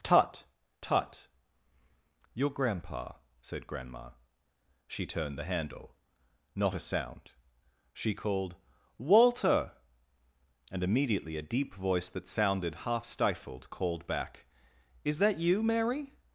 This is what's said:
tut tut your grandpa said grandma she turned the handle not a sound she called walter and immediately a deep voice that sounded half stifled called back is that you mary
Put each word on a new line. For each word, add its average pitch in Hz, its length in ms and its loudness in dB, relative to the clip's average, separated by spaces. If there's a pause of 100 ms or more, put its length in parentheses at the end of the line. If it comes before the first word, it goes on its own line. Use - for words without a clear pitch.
tut - 420 4 (360)
tut - 460 -2 (1040)
your 135 160 0
grandpa 95 640 -2 (280)
said 76 260 -8
grandma 62 440 -8 (760)
she - 180 -4
turned 73 320 -4
the 76 80 -6
handle 82 500 -4 (600)
not 98 200 2
a 87 60 -4
sound 64 520 -4 (600)
she 110 220 -2
called 95 420 -2 (420)
walter 170 760 4 (1000)
and 92 120 -2
immediately 98 520 0
a 78 60 -4
deep 123 340 -4
voice 92 360 0
that - 180 -8
sounded 98 480 0
half 117 300 -4
stifled 87 680 -2
called 85 360 -2
back - 400 -6 (580)
is 151 140 0
that 190 200 2
you 175 240 2
mary 226 500 0 (240)